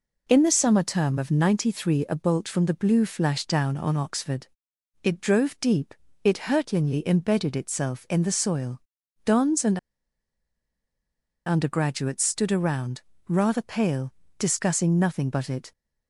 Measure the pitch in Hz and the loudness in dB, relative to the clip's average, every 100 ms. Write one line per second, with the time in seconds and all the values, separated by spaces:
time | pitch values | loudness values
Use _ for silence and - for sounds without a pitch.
0 | _ _ - 262 320 - 254 208 175 185 | _ _ 2 4 4 2 4 2 2 0
1 | 147 135 135 151 170 208 233 - 175 147 | 0 0 0 2 2 2 0 -2 0 0
2 | 143 151 175 165 - 180 175 170 196 226 | 0 -2 -2 -2 -2 -2 0 0 2 2
3 | 220 - 156 147 - 160 139 139 165 151 | 0 0 -2 -2 -2 0 0 -2 -2 -2
4 | 139 - - 131 - _ _ _ _ _ | -4 -8 -6 -6 -8 _ _ _ _ _
5 | 190 170 - 208 277 - 254 180 - - | -4 -2 2 2 2 -2 0 0 -2 -14
6 | - - 202 190 - 294 - 185 147 139 | -20 -2 0 0 0 -2 0 0 0 0
7 | 156 180 170 214 160 131 - - 135 127 | 2 0 2 0 -2 -4 -6 -4 -4 -6
8 | - 175 175 - 208 151 127 131 _ _ | -4 -2 0 -2 -2 -2 -4 -10 _ _
9 | _ _ - 226 277 311 226 185 _ _ | _ _ 2 2 2 0 0 -2 _ _
10 | _ _ _ _ _ _ _ _ _ _ | _ _ _ _ _ _ _ _ _ _
11 | _ _ _ _ 175 165 147 160 147 139 | _ _ _ _ -2 0 0 0 -2 -2
12 | 135 131 - - 208 190 175 139 123 123 | -4 -2 -4 -2 -2 0 0 -2 -4 -8
13 | _ - - 175 208 233 - 220 208 135 | _ -20 -2 0 2 0 -4 -2 0 0
14 | 131 - - _ 190 - 190 165 170 170 | -4 -12 -20 _ -4 0 -2 0 2 2
15 | 185 - 135 135 131 131 - _ _ _ | 2 0 -2 -2 -4 -8 -10 _ _ _